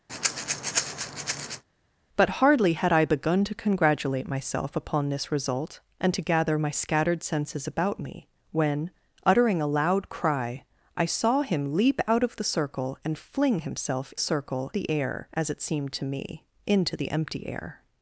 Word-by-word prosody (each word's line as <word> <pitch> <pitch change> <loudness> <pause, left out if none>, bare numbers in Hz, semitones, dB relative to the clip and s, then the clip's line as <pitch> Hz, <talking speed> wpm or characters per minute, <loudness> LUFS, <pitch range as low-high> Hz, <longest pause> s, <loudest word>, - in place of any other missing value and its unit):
"But - - +6
hardly 260 - +5
had 180 +2 +1
I 160 -1 +6
begun 160 +6 +2
to 215 - -5
congratulate 155 -11 +1
myself 135 +2 -4
upon 150 -2 -1
this 140 +2 -3
result, 135 +1 -2 0.2
and 185 0 +2
to 190 - -2
gather 160 -2 +2
my 150 -1 0
scattered 160 +3 +1
senses 150 -3 -3
about 195 +5 -1
me, - - -11 0.2
when, 155 +1 0 0.4
uttering 195 -3 +5
a 150 - 0
loud 170 +7 +1
cry, 130 -5 -2 0.3
I 170 - +2
saw 235 +10 +2
him 145 - -2
leap 240 +10 +4
out 230 +2 +3
of 245 - -1
the 215 - -5
circle 140 -8 -2
and 155 0 -3
fling 270 - 0
himself 135 -3 -4
circle 135 -4 -2
the 200 -5 -3
air, 150 -4 -2
as 160 -1 -1
it 150 - -5
seemed 140 -3 -3
to - - -3
me, 140 +3 -7 0.2
into 195 -5 +3
the 145 - -4
empty 155 0 -3
air. - - -9
155 Hz, 155 wpm, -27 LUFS, 145-185 Hz, 0.4 s, But